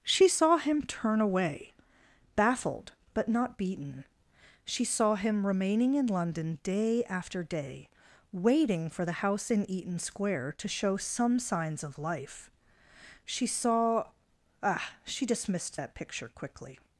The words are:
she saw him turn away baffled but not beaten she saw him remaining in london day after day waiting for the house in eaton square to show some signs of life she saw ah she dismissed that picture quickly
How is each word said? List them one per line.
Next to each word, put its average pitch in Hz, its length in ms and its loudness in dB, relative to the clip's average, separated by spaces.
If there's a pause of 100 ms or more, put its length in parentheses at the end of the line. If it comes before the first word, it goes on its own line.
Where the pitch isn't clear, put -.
she - 240 6
saw 320 300 6
him 302 260 2
turn 220 380 0
away 185 520 0 (640)
baffled 214 580 2 (200)
but - 160 0
not 233 280 0
beaten 143 480 -6 (600)
she - 200 -4
saw 214 300 2
him 208 300 0
remaining 202 500 2
in 277 120 2
london 165 560 -2
day 220 420 0
after 180 380 -6
day 143 460 -8 (420)
waiting 202 580 2
for 175 160 -2
the 170 60 -2 (120)
house 202 280 -2
in 202 180 2
eaton 180 300 -4
square 160 580 -4
to - 100 -8
show 196 300 0
some 240 420 0
signs 160 440 -4
of 147 160 -10
life 147 500 -8 (760)
she - 220 -2
saw 226 580 2 (580)
ah - 280 0 (140)
she - 200 -4
dismissed 202 560 -4
that 139 180 -8
picture - 340 -10
quickly - 520 -14 (200)